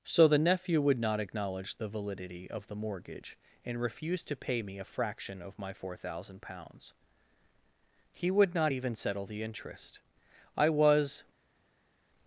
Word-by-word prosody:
So 165 -1 +8
the 150 -1 +6
nephew 175 0 +3
would 140 -3 +4
not 110 -2 +1
acknowledge 100 -2 -4
the 110 - -4
validity 95 -4 -7
of 105 -3 -8
the 105 - -9
mortgage, 105 -3 -7 0.3
and 120 -1 -4
refused 155 +9 -3
to 145 - -2
pay 125 -3 -2
me 100 -1 -9
a - - -5
fraction 95 0 -5
of 95 +4 -12
my 95 -1 -6
four 95 -1 -8
thousand 95 +4 -9
pounds. 90 -6 -13 1.2
He 180 - -1
would 195 -2 +5
not 155 -3 +3
even 130 -3 -2
settle 100 -2 -2
the 105 +1 -6
interest. 110 0 -9 0.6
I 150 - +6
was 150 -2 +5
110 Hz, 155 wpm, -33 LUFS, 100-150 Hz, 1.2 s, So